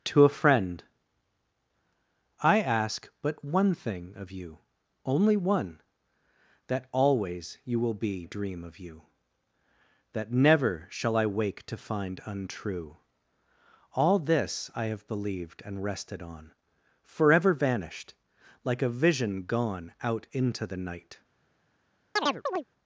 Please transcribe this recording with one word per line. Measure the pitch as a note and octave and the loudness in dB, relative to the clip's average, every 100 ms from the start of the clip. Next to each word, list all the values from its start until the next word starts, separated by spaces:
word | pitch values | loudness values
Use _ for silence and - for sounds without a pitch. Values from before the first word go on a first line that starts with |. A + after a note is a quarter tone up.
To | - D3 | 2 8
a | C#3+ | 8
Friend | - D3+ B2+ F#2 F2 - _ _ _ _ _ _ _ _ _ _ _ _ _ _ _ | 8 4 4 2 -6 -14 _ _ _ _ _ _ _ _ _ _ _ _ _ _ _
I | D3+ G#3 | 2 2
ask | D3+ A2+ A2 - - _ | 2 0 0 -6 -14 _
but | D3 D#3 | -6 -6
one | C#3+ F3 G3 | -2 2 2
thing | F3 A#2+ F2+ F2 | 0 -4 -6 -10
of | G2 F#2 | -12 -12
you, | F#2+ E2+ D#2 _ _ _ _ | -10 -12 -14 _ _ _ _
only | - C#3+ G#3+ G#3 | -2 2 4 2
one, | F3+ G3 F#2+ E2 _ _ _ _ _ _ _ _ - | 2 0 -2 -10 _ _ _ _ _ _ _ _ -6
That | B2+ - | -6 -2
always | C3 C#3 C3 F#2 F2+ E2 - | 2 2 2 -2 -6 -10 -14
you | - A#2 | -4 -2
will | A#2 | -2
be | G#2+ A2 F#2+ | -2 -4 -4
dream | E2+ G2+ G2+ F2 | -8 -8 -6 -8
of | E2+ E2 | -12 -14
you; | F2 D#2+ _ _ _ _ _ _ _ _ _ _ _ | -16 -16 _ _ _ _ _ _ _ _ _ _ _
That | A2 G#2+ | -8 -2
never | B2 C#3+ D#3 B2+ E2 F2 | 4 6 6 4 -2 -10
shall | - A#2+ A2+ | -4 0 2
I | A2 | 2
wake | G2 G#2+ - - | 0 -2 -4 -12
to | G#2+ | -12
find | - G#2+ F#2+ F#2 | -6 -6 -4 -8
untrue | - G2 F#2+ - G#2+ F2+ D#2 D#2+ _ _ _ _ _ _ _ _ _ | -8 -8 -8 -8 -6 -6 -8 -16 _ _ _ _ _ _ _ _ _
All | - D#3 G3 | 0 2 2
this | C#3+ D#3+ F2+ - - - | 4 2 2 -6 -10 -4
I | |
have | A2+ G#2+ _ | -4 -4 _
believed | G#2 G#2 F#2+ E2+ - - | -4 -4 -4 -8 -12 -10
and | G2 | -6
rested | G2+ F#2+ - F2+ | -4 -6 -8 -10
on, | E2+ D#2+ D#2 _ _ _ _ _ | -10 -14 -18 _ _ _ _ _
Forever | _ - D#3 E3 F#3 | _ 2 6 6 4
vanished, | D3 C#3 A#2 E2+ - - _ _ _ - - | 2 2 0 -4 -14 -18 _ _ _ -20 -8
like | C3 B2 | -4 0
a | B2+ | 0
vision | A#2+ E3 C#3 A2+ F#2+ | 2 2 2 -2 -2
gone | F2+ A#2 A#2 F#2 E2 _ | -2 0 0 -4 -10 _
Out | A#2+ A2+ - | -4 -4 -4
into | C3 B2+ A2+ G#2 | -2 0 -2 -6
the | F#2 | -6
night. | F2+ F2 _ - _ _ _ _ _ _ _ _ _ G#4 D4 F#3 C4+ F4+ B3+ _ | -6 -10 _ -20 _ _ _ _ _ _ _ _ _ -2 -2 -2 -4 -6 -8 _